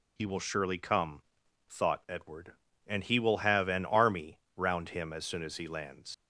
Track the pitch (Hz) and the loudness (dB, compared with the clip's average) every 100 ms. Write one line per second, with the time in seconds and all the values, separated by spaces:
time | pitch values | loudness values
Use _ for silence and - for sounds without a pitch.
0 | _ - 104 95 - 104 95 90 - 104 | _ -6 -4 -2 -2 0 0 -2 0 0
1 | 82 73 _ _ _ _ _ - 90 73 | 0 -6 _ _ _ _ _ 0 0 0
2 | - 87 - 78 85 - _ _ - 104 | -4 -10 -8 -14 -14 -20 _ _ -6 -6
3 | 92 120 113 101 104 101 92 92 90 107 | 0 2 4 4 4 4 4 0 4 6
4 | 113 92 78 - _ - 92 87 82 90 | 6 4 -6 -16 _ -2 0 0 -2 -6
5 | 80 80 - 87 78 - 80 80 71 65 | -6 -6 -6 -6 -6 -8 -8 -8 -8 -14
6 | - - | -16 -16